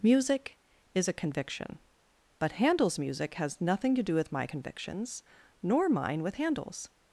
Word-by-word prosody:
Music 265 +3 +5 0.4
is 185 -1 +3
a 185 - +1
conviction, 145 -6 -5 0.6
but 155 -1 0
Handel's 255 - +4
music 140 0 -3
has 150 -2 -4
nothing 195 +9 +3
to 250 - +3
do 175 -8 0
with 160 -1 +1
my 135 -3 -2
convictions, 185 - -7 0.4
nor 270 - +3
mine 160 - +1
with 185 +3 -3
Handel's." 305 +1 -2
185 Hz, 150 wpm, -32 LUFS, 155-260 Hz, 0.6 s, Music